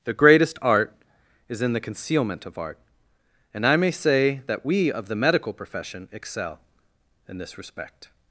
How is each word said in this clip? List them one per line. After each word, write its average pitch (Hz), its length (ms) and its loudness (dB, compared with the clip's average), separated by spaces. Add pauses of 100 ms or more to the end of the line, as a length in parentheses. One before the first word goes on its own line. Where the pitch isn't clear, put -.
The 117 100 -4
greatest 156 500 6
art 110 300 2 (540)
is 113 140 -6
in 120 120 0
the 113 80 -2
concealment 110 640 -2
of 90 120 -14
art, 80 220 -10 (760)
and 107 140 -2
I 143 80 6
may 175 160 2
say 135 560 0
that - 180 -6
we 170 300 0
of 101 160 -8
the 107 80 -4
medical 131 380 0
profession 92 580 -12
excel 92 460 -10 (680)
in 92 120 -12
this 90 180 -12
respect. - 540 -16 (200)